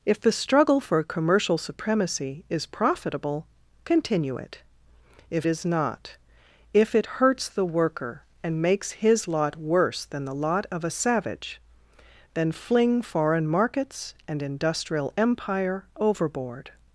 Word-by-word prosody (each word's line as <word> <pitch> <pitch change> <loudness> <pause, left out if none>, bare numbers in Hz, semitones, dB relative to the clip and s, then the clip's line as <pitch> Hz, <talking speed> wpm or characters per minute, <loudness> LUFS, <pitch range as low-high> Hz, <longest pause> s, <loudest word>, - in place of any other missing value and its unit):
If 210 - +2
the 225 - +4
struggle 280 +6 +5
for 160 -11 +1
commercial 170 +2 +2
supremacy 170 -6 -3
is 165 -4 -2
profitable, 155 - -2 0.4
continue 195 - +1
it. - - -14 0.7
If 165 -1 -1
is 165 +1 -1
not, 165 -4 -2 0.6
if 215 +2 +5
it 220 - +4
hurts 260 0 +2
the 195 - -1
worker 160 -8 -2 0.2
and 160 -2 -3
makes 185 +4 +1
his 220 -2 +3
lot 150 -2 0
worse 165 +3 +1
than 145 -2 -8
the 135 0 -7
lot 160 +8 -1
of 175 -1 -5
a 170 - -1
savage, 230 +3 -2 0.7
then 160 0 0
fling 240 +6 +2
foreign 160 -4 +1
markets 235 - -1
and 150 -2 -5
industrial 150 +1 -2
empire 195 -4 0
overboard. 150 - -2
170 Hz, 130 wpm, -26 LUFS, 155-215 Hz, 0.7 s, struggle